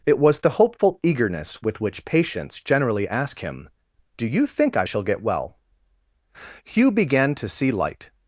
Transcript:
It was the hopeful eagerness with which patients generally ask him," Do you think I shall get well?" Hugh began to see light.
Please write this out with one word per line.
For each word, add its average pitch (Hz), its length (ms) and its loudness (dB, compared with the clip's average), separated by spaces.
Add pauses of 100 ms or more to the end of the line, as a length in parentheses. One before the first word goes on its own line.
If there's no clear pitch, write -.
It 147 120 4
was 147 220 4
the 165 120 2
hopeful 208 520 2
eagerness 110 580 -2
with 107 180 -4
which 104 260 -4
patients 160 540 -2
generally 117 480 0
ask 131 320 -4
him," 71 300 -10 (480)
Do 117 100 -4
you 202 200 0
think 294 280 0
I 92 100 2
shall 104 200 -4
get 101 180 -2
well?" 92 360 -4 (1040)
Hugh 247 280 2
began 143 440 2
to 113 140 -6
see 131 220 -2
light. 85 400 -4 (160)